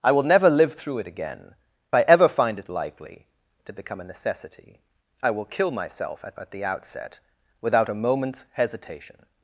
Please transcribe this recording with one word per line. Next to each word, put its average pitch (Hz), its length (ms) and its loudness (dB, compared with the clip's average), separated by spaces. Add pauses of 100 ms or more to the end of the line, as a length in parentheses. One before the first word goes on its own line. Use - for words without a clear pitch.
I 131 80 6
will 139 120 4
never 185 260 6
live 151 240 4
through 135 260 -8
it 95 80 -8
again. 78 480 -12 (400)
I 123 60 6
ever 170 260 8
find 113 320 0
it 95 100 -16
likely 80 560 -10 (400)
to 101 80 -14
become 98 260 -12
a 87 40 -12
necessity, - 760 -8 (440)
I 120 80 2
will 107 140 -6
kill 185 260 -4
myself 90 520 -8
at - 140 -14
at - 140 -16
the 98 140 -8
outset, - 540 -8 (420)
without 113 280 2
a 104 60 -6
moment's 131 580 -2
hesitation. - 720 -6 (180)